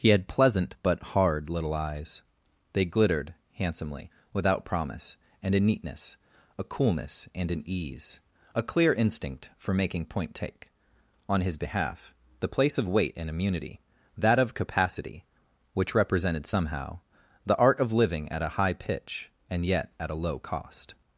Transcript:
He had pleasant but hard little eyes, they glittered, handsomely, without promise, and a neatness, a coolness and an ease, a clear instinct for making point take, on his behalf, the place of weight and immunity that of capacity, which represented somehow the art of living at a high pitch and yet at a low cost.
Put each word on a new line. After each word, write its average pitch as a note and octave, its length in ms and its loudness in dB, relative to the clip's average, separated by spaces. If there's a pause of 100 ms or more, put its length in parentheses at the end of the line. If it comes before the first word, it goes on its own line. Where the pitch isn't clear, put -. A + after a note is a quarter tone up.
He A#2 80 8
had G2+ 180 6
pleasant A#2 540 2
but - 320 0
hard D#2 340 2
little E2+ 280 -2
eyes, D#2 480 -6 (500)
they G2 120 2
glittered, E2+ 500 2 (220)
handsomely, D2+ 520 -4 (240)
without F#2+ 320 0
promise, D#2+ 500 -4 (280)
and G2 100 2
a G2 60 4
neatness, - 580 -2 (400)
a - 60 -8
coolness - 720 -2
and F2+ 160 -2
an E2+ 160 -2
ease, D#2+ 520 -8 (360)
a A#2 80 0
clear E3 320 2
instinct F#2+ 540 -2 (100)
for F#2+ 160 -2
making F2 300 0
point E2 280 -6
take, - 380 -10 (580)
on G2 120 2
his F2 180 -2
behalf, - 560 -4 (240)
the F#2+ 80 -2
place C#3 320 0
of G#2 100 -2
weight F2+ 300 2
and D#2+ 120 -4
immunity F2 520 -2 (360)
that A2+ 220 4
of B2 140 0
capacity, - 720 -2 (480)
which F#2+ 220 0
represented F2 520 2
somehow D#2+ 520 -2 (460)
the - 120 2
art C3 240 6
of A#2+ 100 2
living E2 400 2
at D#2 100 -4
a D#2+ 140 -4
high F#2+ 180 2
pitch - 560 -6 (200)
and F2 160 -2
yet F2+ 340 0
at D#2+ 120 -6
a D#2+ 100 -4
low D#2+ 180 -2
cost. - 560 -10 (220)